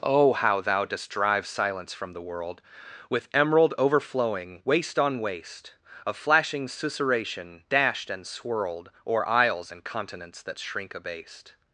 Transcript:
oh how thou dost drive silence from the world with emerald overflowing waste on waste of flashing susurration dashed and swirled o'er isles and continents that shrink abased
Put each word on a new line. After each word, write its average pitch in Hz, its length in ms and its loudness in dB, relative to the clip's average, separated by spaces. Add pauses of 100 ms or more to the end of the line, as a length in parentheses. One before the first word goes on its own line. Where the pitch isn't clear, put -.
oh 139 300 6
how 104 280 2
thou 98 240 2
dost - 260 -8
drive 101 340 0
silence 98 480 -4
from 90 200 -10
the 87 80 -10
world 87 420 -8 (440)
with 120 260 -2
emerald 156 440 6
overflowing 117 880 0
waste 160 320 0
on 139 220 2
waste 95 560 -8 (320)
of 107 100 -4
flashing 151 500 2
susurration 113 1000 -4
dashed 135 400 2
and 95 160 -8
swirled 92 640 -4 (160)
o'er 107 220 2
isles 110 440 2
and 87 140 -16
continents 92 580 -8
that - 160 -8
shrink - 360 -8
abased 85 600 -12 (200)